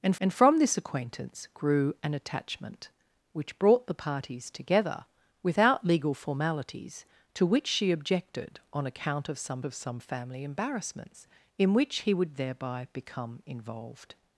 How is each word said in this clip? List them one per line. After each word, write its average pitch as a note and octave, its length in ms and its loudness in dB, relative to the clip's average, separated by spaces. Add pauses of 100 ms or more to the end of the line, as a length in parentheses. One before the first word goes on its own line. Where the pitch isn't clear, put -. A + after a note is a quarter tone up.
And F#3+ 180 4
and F#3+ 120 2
from C#4+ 260 6
this D4 180 4
acquaintance - 760 -8
grew C#3+ 480 2
an D3 120 -2
attachment, - 760 -8 (420)
which - 260 -8
brought A#3 280 6
the F3+ 80 -6
parties C3+ 560 -6
together, - 560 0 (360)
without G#3+ 440 4
legal D3+ 280 4
formalities, - 920 -4 (280)
to F#3 120 4
which A#3 220 2
she F#3+ 240 0
objected F3 680 -4 (140)
on C#3+ 120 -2
account C#3+ 420 -4
of D3 100 -6
some B2+ 260 -8
of C3+ 100 -6
some A#2+ 260 -8
family B2+ 460 -8
embarrassments, G3 800 -8 (320)
in F#3+ 160 6
which C#4 260 2
he G#3 140 2
would E3+ 220 0
thereby B2+ 560 -6
become A#2+ 540 -8
involved. A#2 680 -12 (240)